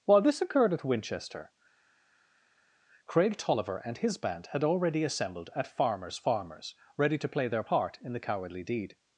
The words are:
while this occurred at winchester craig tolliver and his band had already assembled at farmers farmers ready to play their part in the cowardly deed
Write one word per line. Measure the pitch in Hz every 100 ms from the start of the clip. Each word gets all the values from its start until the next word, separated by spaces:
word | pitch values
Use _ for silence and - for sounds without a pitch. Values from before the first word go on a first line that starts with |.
while | - 202
this | 254 285
occurred | 359 285 226
at | 170
winchester | 131 120 - 90 - - 76 _ _ _ _ _ _ _ _ _ _ _ _ _ _ - -
craig | 165 202 214
tolliver | - 127 101 95
and | 117 113
his | 233 -
band | 101 85 -
had | 139
already | 151 180 175 156
assembled | 156 - 95 87 82
at | - 131
farmers | - 131 98 90 -
farmers | 143 110 87 - - - _ -
ready | 143 151
to | 147
play | 151 123
their | 113
part | 107 160 90 -
in | 175
the | 120
cowardly | - 101 92 90
deed | 87 120 92 - _